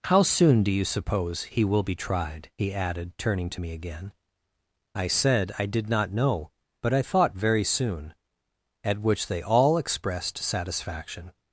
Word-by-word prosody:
"How 190 +2 +6
soon 150 - +6
do 100 - +1
you 95 0 +1
suppose 90 -3 -2
he 115 - -1
will 105 0 +2
be 95 -1 -4
tried?" 80 -4 -5
he 100 -2 -2
added, 90 -2 -5
turning 95 -5 -2
to 90 - -7
me 85 -2 -7
again. 85 +4 -10 0.8
I 95 - -2
said 110 -2 +3
I 100 - 0
did 110 +1 -3
not 105 -4 +1
know, 110 - -1 0.3
but 120 - 0
I 135 0 +3
thought 180 - +2
very 110 +2 +2
soon. 90 - -1 0.7
At 100 0 0
which 110 -1 +1
they 85 -1 -4
all 130 +9 +5
expressed 95 - -3
satisfaction. 90 +1 -5
100 Hz, 165 wpm, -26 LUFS, 90-115 Hz, 0.8 s, How